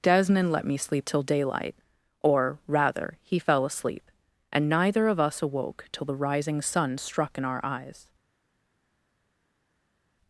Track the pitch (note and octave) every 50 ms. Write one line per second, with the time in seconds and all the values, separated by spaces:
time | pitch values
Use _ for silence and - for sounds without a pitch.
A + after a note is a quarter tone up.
0 | - F3+ F3+ F#3+ G3 F3+ G3 F#3+ F3+ F3 D#3 D3+ - - C#3 C#3+ - - D3+ C#3
1 | - - - D3 C3+ C3+ D3 C#3+ C#3 C3 - - - C#2 - _ _ _ _ _
2 | _ _ _ _ - D3+ C#3+ C3+ B2+ C3 C#3+ - _ - D3 D3 C#3+ C#3 - -
3 | - - - _ _ _ F3+ E3+ - - D3+ C3+ C3 C#3 - - - - - -
4 | _ _ _ _ _ _ _ _ _ _ - D3 D3+ D3+ D#3+ E3 F3+ G3+ G#3 A3
5 | A3 A3 G#3 E3 D3+ D3+ - - E3 C#3+ C#3 C3+ B2 - - - - - - -
6 | C#3+ C#3 C#3 C3+ C#3+ C#3 C#3+ D3 D3 D3+ D3+ D3 C#3+ - - F3 D#3+ C3 B2+ C#3+
7 | - - - - D3+ C#3+ _ - C3+ B2+ B2+ B2+ - C#3 C3+ B2 C3 C3+ C#3 -
8 | - _ _ _ _ _ _ _ _ _ _ _ _ _ _ _ _ _ _ _
9 | _ _ _ _ _ _ _ _ _ _ _ _ _ _ _ _ _ _ _ _
10 | _ _ _ _ _